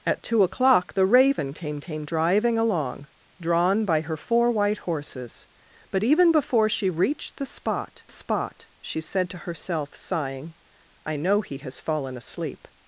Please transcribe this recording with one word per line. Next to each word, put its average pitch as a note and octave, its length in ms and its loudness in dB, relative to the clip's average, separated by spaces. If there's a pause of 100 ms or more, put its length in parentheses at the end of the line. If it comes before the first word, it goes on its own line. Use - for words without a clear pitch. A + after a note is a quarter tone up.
At - 180 -2
two A3+ 180 2
o'clock G3 540 2
the F#3+ 100 4
raven A3+ 480 4
came D3+ 260 -6
came D#3 260 -6
driving F#3+ 540 2
along, D3+ 480 0 (340)
drawn F3 460 2
by E3 160 2
her D#3 140 -4
four A#3 340 0
white G#3 300 0
horses; C#3 680 -6 (460)
but F#3 100 0
even D#4 300 4
before A#3+ 360 4
she G3+ 220 0
reached F#3 460 -2
the C#4 100 -4
spot - 640 -6
spot, - 560 -4 (160)
she - 200 -6
said F3+ 300 -2
to F3 140 -10
herself, E3 500 -4
sighing, D3 600 -4 (500)
'I D#3 120 -4
know F#3 260 2
he C3 160 -8
has C3 200 -10
fallen C3+ 380 -2
asleep. - 520 -6 (180)